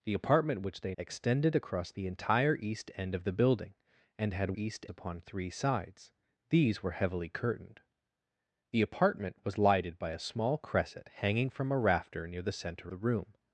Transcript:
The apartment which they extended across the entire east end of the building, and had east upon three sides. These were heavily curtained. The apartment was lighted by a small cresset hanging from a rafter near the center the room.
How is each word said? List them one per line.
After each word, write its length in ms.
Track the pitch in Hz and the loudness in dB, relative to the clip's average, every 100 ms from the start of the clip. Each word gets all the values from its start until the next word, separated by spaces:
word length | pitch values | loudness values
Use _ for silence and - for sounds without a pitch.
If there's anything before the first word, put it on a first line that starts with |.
The 100 | - | -2
apartment 500 | 101 - 156 151 110 | -2 4 2 4 -4
which 180 | 98 - | -4 -6
they 140 | 95 92 | -8 -6
extended 560 | 90 - 120 127 160 | -10 -4 0 2 2
across 380 | 156 - 90 87 | 0 -2 -4 -4
the 160 | - 95 | -6 -6
entire 480 | 90 - 113 143 156 | -4 2 4 4 0
east 340 | 104 107 - - | -4 -6 -8 -6
end 180 | 95 | -4
of 100 | 92 | -2
the 80 | 95 | -2
building, 420 | 92 127 113 90 _ _ _ _ - | 4 4 4 -2 _ _ _ _ -4
and 160 | 107 | -2
had 180 | 98 95 | 0 -2
east 340 | 95 107 - - | -2 -4 -6 -14
upon 320 | - 92 85 | -10 -8 -8
three 300 | - 98 90 | -8 -6 -6
sides. 640 | - 139 120 90 - - _ _ _ _ | -2 0 0 -4 -16 -20 _ _ _ _
These 320 | 165 131 101 | 4 4 2
were 100 | 95 | -4
heavily 360 | - 95 90 85 | 0 0 0 -6
curtained. 520 | - - - 90 - _ _ _ _ _ _ _ _ _ | -2 -2 -2 -8 -20 _ _ _ _ _ _ _ _ _
The 120 | 117 | 2
apartment 540 | 104 - 196 - 98 - | 2 4 2 2 -8 -6
was 140 | - 101 | -6 4
lighted 400 | 101 98 90 85 | 6 6 2 -6
by 120 | 87 | -6
a 80 | 82 | -6
small 400 | - 110 113 151 | -6 -2 -2 -2
cresset 500 | - 98 87 - - | 0 0 0 -6 -16
hanging 420 | - 101 110 131 | -2 0 2 0
from 220 | - 135 | -2 -2
a 60 | 139 | 2
rafter 480 | 107 87 - 87 82 | 4 4 0 -10 -8
near 160 | 87 | -4
the 100 | 95 | -4
center 400 | - 90 87 87 | -4 -8 -8 -12
the 80 | 92 | -4
room. 360 | 113 113 - _ _ | -2 -2 -4 _ _